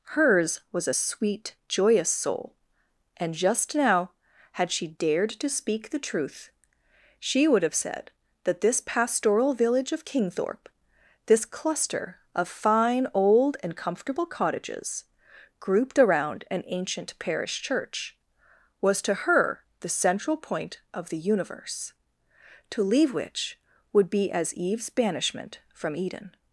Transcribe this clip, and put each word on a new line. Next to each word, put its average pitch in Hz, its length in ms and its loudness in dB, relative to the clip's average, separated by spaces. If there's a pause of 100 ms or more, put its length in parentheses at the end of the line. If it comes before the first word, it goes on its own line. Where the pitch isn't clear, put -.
Hers 196 580 2 (100)
was 175 160 -4
a 127 60 0
sweet, - 640 -4 (120)
joyous 190 420 2
soul; - 460 -4 (640)
and 165 180 -4
just 185 400 0
now, 202 360 2 (420)
had 180 180 -2
she - 160 -4
dared 160 440 0
to - 180 -6
speak 220 420 -4
the 294 80 -4
truth, - 520 -6 (680)
she 277 280 2
would 220 160 6
have 156 120 -2
said - 360 -6 (340)
that 175 160 0
this 233 200 2
pastoral 240 720 0
village 240 400 0
of 311 120 -8
Kingthorpe, - 640 -4 (580)
this 220 180 6
cluster - 720 -6 (160)
of 175 140 0
fine 233 640 2
old 220 500 4
and 170 140 -6
comfortable 262 480 -4
cottages, - 800 -4 (540)
grouped 226 400 2
around 151 500 4
an 185 180 -4
ancient 180 520 -6
parish - 420 -4
church, - 560 -8 (640)
was 196 220 2
to 208 100 0
her 233 520 2 (160)
the 180 80 -10
central 208 480 0
point - 440 -8 (120)
of 175 180 -10
the 160 80 -4
universe, - 720 -4 (800)
to 220 120 -2
leave 247 300 4
which - 460 -6 (340)
would 196 160 6
be 202 220 0
as 170 240 -2
Eve's 202 340 -4
banishment - 680 -2 (140)
from 156 220 -8
Eden. 180 400 -8 (180)